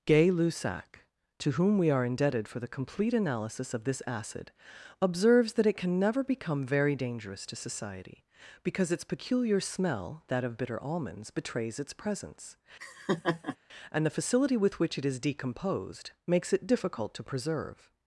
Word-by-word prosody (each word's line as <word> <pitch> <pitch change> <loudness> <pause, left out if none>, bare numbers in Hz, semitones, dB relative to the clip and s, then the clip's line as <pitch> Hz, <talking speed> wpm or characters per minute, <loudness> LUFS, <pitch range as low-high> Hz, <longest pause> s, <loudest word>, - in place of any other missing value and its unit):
Gay 155 +3 +9
Lussac 170 -3 -1 0.3
(to 150 - 0
whom 185 +9 +4
we 165 -5 +5
are 130 -3 +3
indebted 125 -3 +1
for 125 - -8
the 120 - -7
complete 200 - -2
analysis 130 - -1
of 120 -3 -4
this 135 +1 -2
acid) 115 -3 -7 0.5
observes 220 +6 +6
that 225 -2 +4
it 210 - +4
can 180 0 0
never 220 +7 +3
become 175 - -2
very 145 +2 +3
dangerous 120 -7 -6
to - - -9
society, 95 -2 -9 0.4
because 180 0 0
its 175 - 0
peculiar 225 +2 +1
smell 175 -4 -3
(that 125 -1 -1
of 120 -3 -4
bitter 120 -3 -4
almonds) 130 -8 -6
betrays 115 -8 -5
its 145 - -6
presence, 210 -2 -7 1.3
and 155 +1 +1
the 155 - +1
facility 250 - +3
with 200 -3 +2
which 165 -1 +1
it 145 - -6
is 135 -2 0
decomposed 145 +6 -4 0.2
makes 175 +2 +2
it 190 -1 +2
difficult 185 - 0
to - - -8
preserve.) 135 +3 -5
155 Hz, 160 wpm, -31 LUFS, 125-190 Hz, 1.3 s, Gay